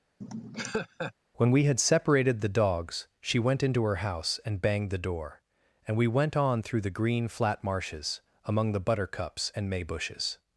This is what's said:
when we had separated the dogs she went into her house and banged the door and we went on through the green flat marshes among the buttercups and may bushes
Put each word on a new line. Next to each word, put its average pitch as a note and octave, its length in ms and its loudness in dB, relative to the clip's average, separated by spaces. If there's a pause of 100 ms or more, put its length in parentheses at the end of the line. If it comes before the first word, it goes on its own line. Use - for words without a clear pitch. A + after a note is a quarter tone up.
(1400)
when A#2+ 140 6
we C#3+ 140 6
had C#3 160 2
separated C3 580 4
the G2+ 160 -2
dogs F2+ 520 0 (120)
she - 200 0
went C3 220 0
into B2+ 220 2
her G2+ 160 0
house F2+ 460 -4
and G#2 160 -2
banged G#2 280 2
the F#2 80 -2
door E2+ 440 -6 (440)
and A2 120 0
we A#2 100 4
went C#3+ 300 2
on C3 240 2
through A2+ 180 -2
the G2 160 -2
green A#2 320 0
flat G#2+ 340 0
marshes F#2 600 -4 (240)
among G#2+ 260 2
the G2 140 -2
buttercups G2 680 -2
and G2+ 160 -2
may F#2 120 -2
bushes - 560 -6 (180)